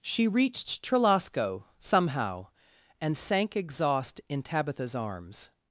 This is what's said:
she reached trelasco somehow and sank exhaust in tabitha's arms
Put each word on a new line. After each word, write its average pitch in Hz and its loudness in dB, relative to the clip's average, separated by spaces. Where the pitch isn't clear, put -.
she - 2
reached 247 0
trelasco 180 2
somehow 131 0
and 156 0
sank 202 0
exhaust 143 0
in 139 -2
tabitha's 139 -4
arms 98 -8